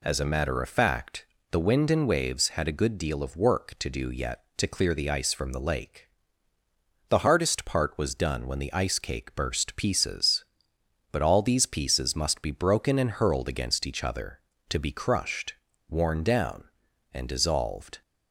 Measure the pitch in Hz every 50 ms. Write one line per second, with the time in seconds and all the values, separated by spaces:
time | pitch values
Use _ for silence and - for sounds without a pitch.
0 | - 76 76 71 71 73 78 76 76 67 64 62 64 - - - 120 95 65 -
1 | - - - - - _ _ _ _ _ - 85 82 101 120 143 151 151 160 165
2 | 151 117 87 69 65 64 65 67 - - - - 76 80 78 73 104 117 113 87
3 | 78 76 78 71 71 67 - 82 101 123 101 - - - - _ - 71 65 67
4 | 65 64 62 64 64 60 60 _ _ _ _ - - - - - 95 87 82 76
5 | 71 73 73 69 65 - - - 69 65 65 64 67 85 78 62 - _ _ -
6 | - _ _ _ _ _ _ _ _ _ _ _ _ _ _ _ _ _ _ _
7 | _ _ 104 101 - - 160 170 170 - - - - - - 82 76 71 - -
8 | 76 67 62 - 87 78 69 58 60 64 69 69 69 - - 90 95 95 - -
9 | - - 67 57 - - _ - 69 62 - - - - - - - 104 92 -
10 | - - 50 - - - - - - _ _ _ _ _ _ _ _ _ _ _
11 | _ _ - 76 76 78 90 104 104 123 123 131 - - - 78 71 64 - -
12 | 65 - - - 76 73 - - - 76 69 - 90 92 101 110 - 143 135 135
13 | 127 120 - - 117 98 76 65 62 67 65 64 64 60 - - - 71 65 -
14 | - 64 58 64 52 50 - _ _ _ _ _ _ _ - 78 69 71 - -
15 | - - 123 85 - - - - - - - _ _ _ _ _ _ - 78 80
16 | 85 80 80 80 80 98 120 120 85 55 - 50 - - _ _ _ _ _ _
17 | _ _ - 64 65 64 67 64 - 82 78 67 60 53 50 50 - - - -
18 | _ _ _ _ _ _